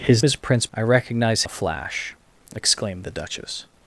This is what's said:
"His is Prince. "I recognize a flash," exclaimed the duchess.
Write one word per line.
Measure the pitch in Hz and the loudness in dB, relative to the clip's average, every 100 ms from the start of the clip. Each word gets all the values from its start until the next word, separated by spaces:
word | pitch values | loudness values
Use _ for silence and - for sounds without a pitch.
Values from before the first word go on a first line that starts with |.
"His | - 117 | 6 6
is | 147 | 6
Prince. | - - 123 - | 0 0 0 0
"I | - | -2
recognize | 113 123 - 117 113 110 | 2 2 2 0 2 2
a | - | -2
flash," | - 92 76 - - - - _ _ _ | -4 -4 -4 -6 -8 -8 -14 _ _ _
exclaimed | - - - 107 92 | -4 0 0 -2 -6
the | 92 | -8
duchess. | - - - - - - _ | -8 -8 -10 -10 -14 -14 _